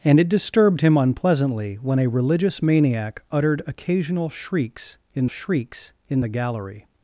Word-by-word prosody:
And 145 0 +7
it 170 +1 +3
disturbed 210 -3 +3
him 160 -1 +6
unpleasantly 130 - 0
when 135 0 0
a 130 - +2
religious 155 +11 0
maniac 135 -9 +1
uttered 150 0 +1
occasional 175 +2 -3
shrieks 140 - -6 0.2
in 130 -2 0
shrieks 135 - -5 0.2
in 135 -2 0
the 120 - -3
gallery. 110 -4 -6
140 Hz, 145 wpm, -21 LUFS, 120-165 Hz, 0.2 s, And